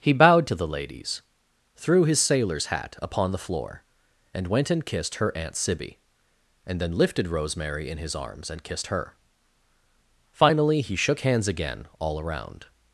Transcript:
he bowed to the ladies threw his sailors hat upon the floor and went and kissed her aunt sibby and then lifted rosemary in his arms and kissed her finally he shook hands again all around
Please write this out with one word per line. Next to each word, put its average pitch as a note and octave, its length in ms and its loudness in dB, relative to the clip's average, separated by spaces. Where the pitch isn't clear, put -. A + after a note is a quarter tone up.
he D3 120 4
bowed E3 340 8
to - 80 0
the E2+ 120 -2
ladies C#2+ 540 -8
threw E3+ 300 4
his D3+ 140 4
sailors G2+ 460 2
hat - 380 -6
upon F#2+ 280 0
the F#2+ 60 -2
floor D2+ 460 -6
and F#2 140 -4
went B2+ 240 2
and E3 120 0
kissed - 320 -4
her G#2+ 220 0
aunt D#2+ 180 -8
sibby - 440 -4
and F#2 160 -4
then F2 160 -2
lifted B2 300 2
rosemary D2+ 600 -4
in D#2+ 120 -8
his D2+ 160 -8
arms B1 340 -10
and D#2+ 140 -10
kissed - 240 -8
her - 320 -6
finally D3+ 480 4
he G2+ 160 -4
shook - 240 0
hands A2+ 300 0
again D2 360 -6
all D#2 180 -4
around B1 500 -8